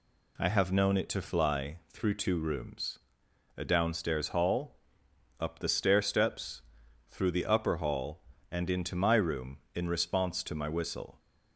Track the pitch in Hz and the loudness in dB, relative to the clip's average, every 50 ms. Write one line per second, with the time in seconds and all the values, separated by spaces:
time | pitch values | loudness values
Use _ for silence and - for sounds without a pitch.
0 | _ _ _ _ _ _ _ - 87 92 107 107 92 87 92 98 98 98 98 95 | _ _ _ _ _ _ _ -2 -2 2 4 4 4 4 4 4 4 4 4 2
1 | - - - 101 - - - 85 80 76 73 69 69 71 80 - _ _ - - | 0 0 -4 -4 -4 0 2 2 2 2 2 0 -4 -6 -10 -12 _ _ -10 -2
2 | - 107 101 - - 95 90 85 80 78 73 65 57 55 - - - - - - | -2 -2 0 0 0 0 0 0 0 0 -2 -2 -4 -10 -10 -8 -8 -10 -10 -14
3 | _ _ _ _ _ _ _ _ _ _ _ - 78 - 90 85 85 85 82 - | _ _ _ _ _ _ _ _ _ _ _ -8 0 2 2 4 4 2 -2 -2
4 | - 87 80 76 71 - - 87 87 90 104 127 147 131 - _ _ _ _ _ | -2 0 0 0 -2 -2 0 2 2 2 2 0 -2 -8 -16 _ _ _ _ _
5 | _ _ _ _ _ _ - _ 82 82 - - 87 85 - - - 98 98 104 | _ _ _ _ _ _ -8 _ -6 -6 -4 -4 -4 -2 -2 0 2 4 4 4
6 | 101 - - 110 107 110 - - - - - - - - - - - - - - | 2 0 0 0 0 0 -2 -6 -12 -12 -12 -14 -18 -20 -20 -20 -20 -20 -20 -20
7 | _ _ - - 95 90 82 87 82 - - - - 101 87 80 82 76 71 67 | _ _ -4 0 0 2 2 0 0 2 0 2 2 0 -2 0 0 0 0 0
8 | 65 71 78 - _ - - - - _ 85 87 87 82 90 90 87 - - 90 | -2 -6 -8 -12 _ -20 -20 -20 -14 _ -2 -2 0 0 0 -2 -2 -2 0 2
9 | 95 107 117 113 92 82 73 65 64 65 67 - _ _ _ 87 87 85 85 82 | 4 4 4 4 4 2 -2 -2 -6 -10 -12 -14 _ _ _ -4 -2 0 0 -2
10 | - - - 95 92 90 - - - - 82 78 76 76 78 85 82 - - - | -2 0 0 0 0 0 -2 -6 -6 -6 -6 -4 -4 -2 -2 -2 -2 -4 -6 -8
11 | - - - _ _ _ _ _ _ _ _ | -10 -10 -14 _ _ _ _ _ _ _ _